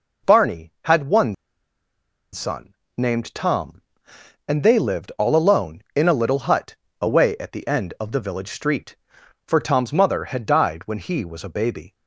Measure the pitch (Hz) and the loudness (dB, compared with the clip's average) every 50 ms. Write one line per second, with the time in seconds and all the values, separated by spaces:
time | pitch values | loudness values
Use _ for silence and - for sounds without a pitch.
0 | _ _ _ _ _ - 202 226 190 120 90 82 78 - _ _ _ - 165 160 | _ _ _ _ _ 6 6 6 6 2 -2 -6 -12 -20 _ _ _ 2 2 2
1 | 139 135 180 220 175 113 98 _ _ _ _ _ _ _ _ _ _ _ _ _ | 4 2 2 2 2 2 -2 _ _ _ _ _ _ _ _ _ _ _ _ _
2 | _ _ _ _ _ _ - - - 104 80 60 57 _ _ _ _ _ _ - | _ _ _ _ _ _ -14 -8 -6 -6 -6 -6 -10 _ _ _ _ _ _ -2
3 | 127 123 120 117 113 - _ - - 185 147 98 78 71 76 - _ _ _ _ | -2 0 0 -2 -4 -8 _ -4 -2 -2 0 -2 -4 -8 -16 -20 _ _ _ _
4 | _ _ - - - - _ _ _ - 151 151 139 220 254 226 147 107 95 85 | _ _ -20 -20 -20 -20 _ _ _ -4 -4 2 4 4 4 4 2 0 -2 -4
5 | 90 - - - 107 117 143 160 160 190 202 139 92 80 - 110 _ _ _ 143 | -6 -10 -4 -2 0 2 2 4 4 4 4 2 0 -4 -10 -16 _ _ _ 2
6 | 160 175 156 120 117 113 135 139 - 175 160 - - - - _ _ _ _ _ | 2 2 2 2 2 0 0 -2 2 2 0 0 0 -8 -20 _ _ _ _ _
7 | - 110 120 165 151 107 87 - 87 - - 110 - - 147 131 98 85 - _ | -4 2 4 4 4 2 0 -4 -8 -10 -10 -8 -4 -2 -2 -2 -4 -6 -8 _
8 | 110 107 120 131 98 98 87 92 92 - - - - 143 151 120 - - - _ | -8 -4 -4 -4 -4 -4 -6 -6 -8 -10 -12 -4 -2 -2 -2 -2 -6 -12 -20 _
9 | _ _ _ - - _ _ _ _ - 165 156 - - 147 127 127 110 143 175 | _ _ _ -20 -20 _ _ _ _ 0 0 0 2 2 0 0 0 0 2 2
10 | 196 - 101 82 82 - - 123 110 - 147 156 139 87 80 85 - - 107 104 | 2 2 2 -4 -4 -6 -6 -6 0 2 2 2 2 0 -2 -6 -8 -8 -8 -6
11 | 87 - 180 147 92 85 82 85 - 92 85 104 110 120 - 80 80 - _ _ | -4 -4 -4 -4 -4 -6 -10 -10 -12 -8 -4 -2 -2 -2 -4 -6 -14 -16 _ _
12 | _ | _